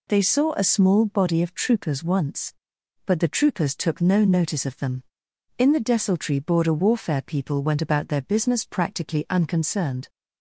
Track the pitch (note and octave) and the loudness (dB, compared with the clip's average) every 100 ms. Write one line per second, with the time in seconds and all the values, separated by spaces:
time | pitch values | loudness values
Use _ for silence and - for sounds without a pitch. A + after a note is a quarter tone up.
0 | - G3+ F#3+ - D#4 - G3 - F#3 G3+ | 0 0 2 0 0 -2 -2 2 4 4
1 | A3 - F3+ E3 F3 - - A3+ - C#3 | 2 0 0 0 -2 -4 -2 0 0 -4
2 | E3 F#3+ C#3+ - - _ _ _ _ _ | -2 -2 -2 -6 -12 _ _ _ _ _
3 | - F3 D#3+ - D4 - D3 - - - | -2 0 0 2 0 2 -2 0 -4 0
4 | F3 G3+ G3+ F3+ E3+ D3 C#3 - C3+ B2+ | 2 4 4 2 0 -2 -6 -4 -6 -6
5 | - _ _ _ _ - C4 D4+ A3+ A#3 | -10 _ _ _ _ 0 2 2 2 0
6 | - F3 - C#3 C#3+ E3+ E3 D#3 G3 A#3 | 0 -2 0 -2 0 2 2 2 2 0
7 | - C#3 - C#3+ - C#3+ C#3+ D3+ D#3 D3 | -2 -4 -2 -6 -2 -2 0 -2 0 -2
8 | D3 C#3+ C#3 G#3+ B3 A#3+ - - E3+ - | 0 -4 -2 -2 0 -2 -4 -4 -4 -4
9 | - D3+ - F3+ D#3+ E3 D#3+ G#3 D#3 B2+ | -4 -4 0 -2 0 0 -2 -2 -4 -4
10 | - _ _ _ | -10 _ _ _